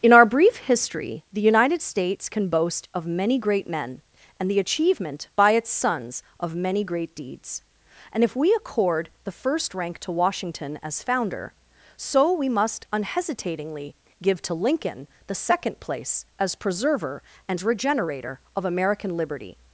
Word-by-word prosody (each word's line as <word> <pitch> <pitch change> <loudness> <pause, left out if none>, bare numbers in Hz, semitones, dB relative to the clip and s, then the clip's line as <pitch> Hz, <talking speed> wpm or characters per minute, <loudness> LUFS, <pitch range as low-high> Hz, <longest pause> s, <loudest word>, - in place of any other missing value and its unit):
In 235 0 +10
our 235 0 +14
brief 340 - +6
history 220 - -1
the 210 +2 +1
United 235 +10 +6
States 195 - -2
can 205 -3 -2
boast 165 0 0
of 180 -2 -4
many 190 +10 +1
great 210 -4 0
men, 150 -6 -5 0.4
and 190 +1 -1
the 200 - +1
achievement 200 - +1
by 205 +1 +8
its 230 0 +2
sons 125 +1 -1 0.2
of 170 -1 -5
many 185 +3 -1
great 170 -3 -5
deeds; - - -9 0.5
and 225 +1 +2
if 235 - +1
we 315 - +4
accord 180 - 0 0.2
the 195 - -5
first 270 - -2
rank 175 -2 -5
to 180 - -7
Washington 170 -4 -2
as 155 -1 -5
founder, 250 -4 -2 0.5
so 280 +5 +3
we 290 -7 0
must 220 -2 0
unhesitatingly 175 - -4 0.3
give 190 -2 +2
to 175 - -2
Lincoln 245 - -2 0.2
the - - -5
second 350 0 0
place - - -4
as 195 -2 0
preserver 235 +10 -1 0.2
and 185 -2 -3
regenerator 210 - -1 0.2
of 195 - -2
American 185 0 -1
liberty. 150 -4 -6
195 Hz, 155 wpm, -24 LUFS, 170-240 Hz, 0.5 s, our